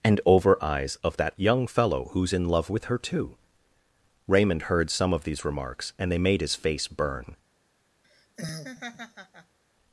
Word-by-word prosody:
"And 105 Hz, -2 st, +5 dB
over 95 Hz, +2 st, +7 dB
eyes 70 Hz, -2 st, -3 dB
of -, -, -2 dB
that -, -, -1 dB
young 120 Hz, +6 st, +2 dB
fellow 115 Hz, -, 0 dB
who's 90 Hz, 0 st, -1 dB
in 90 Hz, -2 st, 0 dB
love 85 Hz, +1 st, 0 dB
with 110 Hz, +3 st, -3 dB
her, 125 Hz, -, -1 dB
too." -, -, -5 dB, 0.9 s
Raymond 95 Hz, -5 st, +3 dB
heard 85 Hz, -4 st, 0 dB
some 95 Hz, -1 st, +1 dB
of 80 Hz, -3 st, -2 dB
these 75 Hz, -2 st, -6 dB
remarks 70 Hz, -4 st, -6 dB
and 95 Hz, -2 st, -3 dB
they 85 Hz, -, 0 dB
made 95 Hz, +2 st, +2 dB
his -, -, 0 dB
face 75 Hz, -3 st, -2 dB
burn. -, -, -6 dB
90 Hz, 150 wpm, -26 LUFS, 80-100 Hz, 0.9 s, over